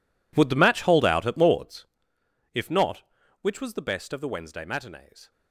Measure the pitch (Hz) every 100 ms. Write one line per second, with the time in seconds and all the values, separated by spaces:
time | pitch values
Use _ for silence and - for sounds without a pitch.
0 | _ _ _ - 143 131 196 - - 165
1 | 107 82 101 - 165 127 69 - _ _
2 | _ _ _ _ _ 120 - 175 120 -
3 | _ _ _ _ 202 208 262 - 131 95
4 | - 139 143 95 80 80 80 135 120 73
5 | 71 - - _ _